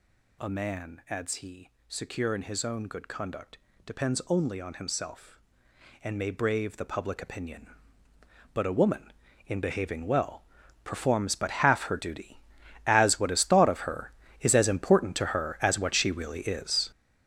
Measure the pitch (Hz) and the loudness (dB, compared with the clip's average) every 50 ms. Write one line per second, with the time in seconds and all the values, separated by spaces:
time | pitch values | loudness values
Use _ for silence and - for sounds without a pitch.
0 | _ _ _ _ _ _ _ _ - 104 98 98 101 104 98 90 87 82 85 - | _ _ _ _ _ _ _ _ -6 -4 -4 -2 -2 -4 -4 -6 -10 -14 -16 -18
1 | _ - 107 92 90 - - - - 95 90 92 92 _ _ _ _ _ - - | _ -10 -8 -8 -6 -8 -8 -10 -10 -14 -16 -18 -20 _ _ _ _ _ -10 -10
2 | - - - - 123 113 110 101 92 - 107 - - 117 117 113 107 101 - 90 | -10 -8 -4 -2 0 0 0 -2 -4 -6 -6 -4 -4 -4 -6 -6 -8 -8 -10 -12
3 | - - - - 107 92 85 76 - _ - _ _ _ _ _ _ - - - | -10 -10 -8 -8 -6 -6 -8 -10 -14 _ -20 _ _ _ _ _ _ -14 -6 -4
4 | 135 131 127 - - - 175 180 165 127 98 95 90 90 85 - - - - - | -2 -2 -2 -4 0 0 0 2 2 0 -4 -6 -8 -10 -10 -10 -8 -6 -6 -6
5 | 98 87 - - - - - _ _ _ _ _ _ _ _ _ - - - - | -6 -8 -12 -16 -20 -20 -20 _ _ _ _ _ _ _ _ _ -20 -20 -20 -10
6 | - 110 107 101 98 101 95 - 117 110 110 110 107 104 - - - - - 104 | -6 -6 -4 -2 -2 -4 -2 0 0 2 2 0 -2 -4 -6 -8 -8 -4 -4 -4
7 | 95 98 90 - 87 - - - 90 80 78 - - - - - - - _ _ | -4 -4 -6 -6 -10 -10 -10 -10 -10 -10 -10 -14 -18 -20 -20 -20 -20 -20 _ _
8 | _ _ _ _ - _ - - - - _ 113 98 92 92 113 180 220 - - | _ _ _ _ -20 _ -20 -20 -20 -6 _ -2 -2 0 2 4 4 2 2 -2
9 | - - - _ _ - _ _ - - 107 98 92 90 - 101 98 - 87 80 | -6 -20 -20 _ _ -20 _ _ -8 -6 -4 -2 -2 -2 -2 -2 -4 -4 -4 -6
10 | 82 92 139 143 - - - - _ _ - - - - _ _ _ - - - | -2 0 0 0 0 -2 -8 -16 _ _ -20 -20 -20 -20 _ _ _ -8 -8 0
11 | - 131 120 107 101 92 - - 98 92 - - - 143 127 - - - 98 82 | 2 2 4 4 2 -2 -2 -2 -2 -4 0 4 6 6 6 4 0 -4 -4 -4
12 | - 87 78 - - - - - - - - - - - - - - 110 110 110 | -4 -8 -8 -8 -12 -16 -18 -20 -20 -20 -20 -20 -20 -20 -20 -6 2 6 6 8
13 | 110 107 - - 104 90 90 - - - 185 196 175 117 90 - - - 78 78 | 8 6 4 2 0 0 0 0 4 6 8 8 8 6 4 -2 -4 -6 -6 -6
14 | - - - - - - - - - 120 - 117 107 107 98 90 - - 190 - | -10 -14 -18 -20 -20 -20 -18 0 2 6 6 6 6 6 2 0 4 4 4 4
15 | - 95 87 - - - - 90 80 78 - - - 101 - 104 95 90 - - | 4 -2 -4 -4 -4 -2 -2 -2 -2 -4 -4 0 2 2 2 2 -2 0 0 2
16 | - 98 87 85 80 76 78 85 - 104 92 76 - - - - - - - _ | 0 0 -2 -2 -6 -8 -8 -6 -4 -4 -4 -4 -4 -2 -2 -2 -2 -2 -8 _
17 | _ _ _ _ _ | _ _ _ _ _